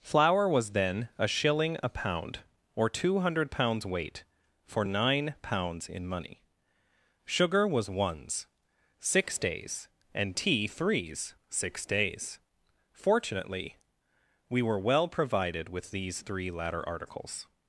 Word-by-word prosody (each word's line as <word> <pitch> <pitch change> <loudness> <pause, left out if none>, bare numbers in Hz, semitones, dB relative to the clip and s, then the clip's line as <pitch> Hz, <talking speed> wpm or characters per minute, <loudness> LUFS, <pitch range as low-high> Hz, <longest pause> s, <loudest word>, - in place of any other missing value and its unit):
Flour 175 +6 +6
was 120 - +3
then 100 +3 +1
a 110 - +3
shilling 155 +6 +3
a 125 - +1
pound, - - -4 0.4
or 115 0 +3
two 180 - +2
hundred 160 -5 +1
pounds 115 -4 +1
weight 90 -5 -5 0.4
for 110 - -1
nine 130 +9 +2
pounds 90 -4 -3
in 90 -2 -8
money. 90 -3 -7 0.8
Sugar 195 +4 +4
was 115 - 0
ones. 95 -7 -2 0.5
Six - - +3
days, - - -3 0.3
and 100 -3 -1
tea 105 +3 +3
threes. 110 - -1 0.2
Six - - -2
days. 100 -1 0 0.5
Fortunately - - 0 0.7
we 125 +1 +2
were 110 -3 +1
Well 135 - +5
provided 95 - -1
with 90 0 -8
these 95 -2 -4
three 95 -3 -5
latter 85 -1 -4
articles. 85 -1 -8
105 Hz, 125 wpm, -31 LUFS, 90-150 Hz, 0.8 s, Flour